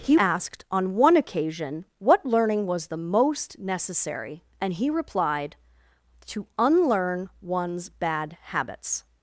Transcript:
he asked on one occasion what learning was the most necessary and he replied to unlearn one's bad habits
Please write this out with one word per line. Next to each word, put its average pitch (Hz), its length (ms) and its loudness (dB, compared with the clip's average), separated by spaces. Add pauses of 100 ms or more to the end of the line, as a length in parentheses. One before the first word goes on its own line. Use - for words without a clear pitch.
he 294 140 4
asked 180 560 0
on 190 240 -2
one 294 180 6
occasion 160 680 -2 (140)
what 285 260 4
learning 220 420 2
was 180 200 -4
the 165 100 -6
most 214 640 0
necessary 170 840 -8 (180)
and 190 120 -2
he 226 180 -2
replied 160 640 -2 (720)
to - 200 -10 (120)
unlearn 214 720 2 (120)
one's 175 480 -4
bad 156 520 -6
habits - 640 -6 (180)